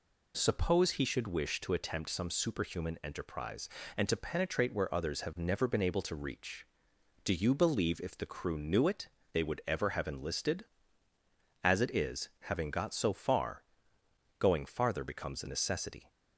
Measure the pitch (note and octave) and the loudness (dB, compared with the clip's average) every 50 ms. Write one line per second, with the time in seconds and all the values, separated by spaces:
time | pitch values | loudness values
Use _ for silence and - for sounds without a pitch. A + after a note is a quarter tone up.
0 | _ _ _ _ _ _ - - - - - - - - F3 F3 F3+ F3+ - - | _ _ _ _ _ _ -6 0 0 0 2 2 4 4 6 4 4 4 2 0
1 | C3+ - - B2+ A2+ G#2+ E2+ D#2+ C#2+ C#2 - - - - F#2 E2+ - - - E2 | 0 2 2 -2 -2 0 0 0 0 0 -4 -4 0 0 0 0 0 -2 -4 -4
2 | D#2+ - - - F2+ F2 - - - A2+ - - G2+ - - F2+ D#2+ E2 E2 D#2 | -4 -4 -4 -4 -4 -2 -2 -2 -2 -2 -2 -2 -4 -4 -2 -4 -2 -2 -4 -4
3 | - D2 C#2+ - D#2 - - - - A2 - - - - - - - - - - | -8 -8 -8 -8 -10 -8 -8 -8 -6 -6 -8 -10 -12 -12 -12 -14 -14 -8 -2 -2
4 | G#2 - A#2 - - - - F3 F#3 - - - B2 B2 - G#2 F#2+ - - F2 | 0 0 0 -2 -2 -4 -2 -2 -2 0 2 0 0 0 2 0 0 0 0 0
5 | E2 D2+ D2 - - F2 D#2+ F2+ E2+ E2+ F#2+ - C3 B2 B2+ G#2+ F#2+ F2+ E2+ G2+ | 0 -2 -2 -2 -6 -6 -4 -2 0 0 2 2 2 2 4 2 2 2 2 0
6 | F2 - E2+ D2 C#2+ C#2 - - - - - - - _ _ _ _ _ _ _ | -2 -2 -6 -4 -4 -6 -6 -8 -12 -14 -14 -14 -16 _ _ _ _ _ _ _
7 | _ _ _ _ _ - F#2+ E2+ G2 A#2+ C3+ D3 F3+ E3 D3+ A2 F2 E2 E2 - | _ _ _ _ _ 0 2 4 4 4 6 6 4 4 4 4 4 2 2 0
8 | - F2 - - F#2 - - - - F2+ D#2+ D#2 D2+ D2+ E2+ A2 C#3 F3+ G#3 - | -4 -10 -6 -8 -8 -8 -8 -4 -2 -2 -2 0 0 4 4 6 6 4 2 -2
9 | - - _ _ _ _ _ E2 E2 D2+ D2+ - - - D#2 E2 G#2 G2 - F2+ | -10 -18 _ _ _ _ _ 0 0 0 -2 -4 -2 -2 0 0 0 0 0 0
10 | D#2+ E2 D2+ C2 C2 D#2 E2+ - - C#3+ E3 F#3 - _ _ _ _ _ _ _ | -2 -2 -4 -4 -4 -4 -4 -2 -2 -2 -2 -2 -6 _ _ _ _ _ _ _
11 | _ _ _ _ _ _ _ _ _ _ _ _ - F2+ F#2+ F#2+ A#2 - - G#2 | _ _ _ _ _ _ _ _ _ _ _ _ 4 4 4 4 4 2 2 0
12 | D2 B1+ B1+ - - - _ _ - - G2 F2 D#2+ D2+ - F2+ F#2+ - - - | 0 0 -4 -8 -10 -12 _ _ -6 -4 -2 -2 -2 -2 -2 -2 -4 -4 -4 0
13 | - G#2+ F#2+ - - - C3 G2 B1 A1+ G#1 - _ _ _ _ _ _ _ _ | 0 0 0 0 0 2 2 2 2 -2 -6 -12 _ _ _ _ _ _ _ _
14 | _ _ _ _ _ _ _ _ - G2 F2 D2+ C#2 - - - B2 A#2+ G2+ D2 | _ _ _ _ _ _ _ _ 4 4 4 4 0 -6 -2 0 0 0 0 -2
15 | C2+ C2 - - - D2 C2+ - - C2+ C2 - - - F#2+ - - E2+ - A#1+ | -4 -6 -8 -6 -6 -6 -6 -6 -6 -6 -4 -4 -2 -2 -2 -2 -4 -8 -10 -12
16 | - - _ _ _ _ _ | -18 -20 _ _ _ _ _